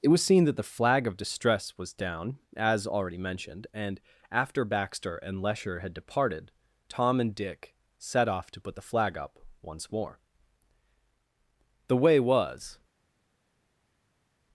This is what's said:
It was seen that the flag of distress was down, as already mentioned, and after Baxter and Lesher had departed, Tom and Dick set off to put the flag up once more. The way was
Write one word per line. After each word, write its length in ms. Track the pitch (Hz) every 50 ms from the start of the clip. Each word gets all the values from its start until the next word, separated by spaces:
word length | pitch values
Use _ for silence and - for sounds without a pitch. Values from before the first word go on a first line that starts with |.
| -
It 40 |
was 160 | 143 165 175 -
seen 220 | - 190 185 170
that 100 | 147 127
the 80 | - 104
flag 420 | - - - 117 120 127 139 123
of 120 | 110 92
distress 560 | - - - - - - 123 110 98 - - -
was 160 | - 92 - -
down, 440 | - 98 90 85 82 87 117 135 - _ _ -
as 300 | - 110 110 110 104 98
already 320 | - - 101 95 90 85 90
mentioned, 480 | 95 92 92 92 - - - 95 110 -
and 300 | - 107 104 101 95 - _ _ _ _ _ _
after 320 | - 120 135 - _ 143
Baxter 540 | 120 104 104 101 98 95 - - - 98 85
and 260 | - - 95 95 95
Lesher 380 | 95 104 107 - - 104 90 85
had 120 | 90 92
departed, 600 | 85 87 - - - 143 139 117 85 78 - - _ _ _ _ _ _ _
Tom 320 | _ - - 123 123 127 127
and 160 | 120 113 98
Dick 400 | 104 101 95 85 _ - - _ _ _ _ _ _
set 300 | - - - 127 120 110
off 220 | 95 92 - -
to 80 | - 98
put 160 | _ 101 -
the 40 | -
flag 360 | - - - 113 107 98 82
up 240 | 80 71 - _ - - - - _
once 300 | - 82 78 80 - -
more. 300 | 101 110 104 71 - _ _ _ _ _ _ _ _ _ _ _ _ _ _ _ _ _ _ _ _ _ _ _ _ _ _ _ _ _ _ _ _ _ _ -
The 80 | 127
way 240 | 123 135 165 156 139
was 580 | 123 120 131 123 92 67 64 - - - - _ _ _ _ _ _ _ _ _ _ _ _ _ _ _ _ _ _ _ _ _ _ _ _ _ _ _ _ _ _ _ _ _ _ _